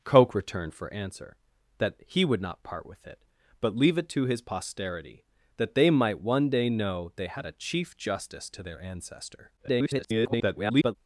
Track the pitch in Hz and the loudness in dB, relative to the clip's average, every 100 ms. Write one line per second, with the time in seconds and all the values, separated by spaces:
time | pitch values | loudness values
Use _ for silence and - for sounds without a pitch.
0 | - 135 123 104 - 95 85 - - 104 | 8 8 8 2 -4 -8 -8 -10 -10 -8
1 | 98 - - - _ _ _ _ 107 - | -8 -10 -18 -20 _ _ _ _ -2 -2
2 | - 180 180 110 92 - - 85 - - | -4 0 2 0 -2 -10 -12 -12 -12 -18
3 | - - _ _ _ _ 113 110 147 170 | -20 -20 _ _ _ _ -2 4 4 4
4 | 165 147 127 120 - 92 - - 95 87 | -2 -2 0 -2 -4 -8 -8 -8 -6 -8
5 | 80 - _ _ _ - 113 - 165 147 | -12 -20 _ _ _ -6 -2 4 6 6
6 | 113 95 101 131 143 127 120 113 101 90 | 4 0 -2 0 2 2 0 0 -2 -4
7 | 85 - 90 - 82 - - 170 170 - | -8 -8 -10 -8 -12 -12 -6 -4 -6 -8
8 | 107 95 - - - - 90 80 90 92 | -4 -4 -6 -14 -14 -12 -14 -12 -10 -12
9 | - - - - - _ - 123 143 139 | -12 -16 -16 -18 -20 _ -2 0 2 -2
10 | - 110 113 117 107 90 101 131 123 101 | 0 0 2 2 0 0 0 2 2 -2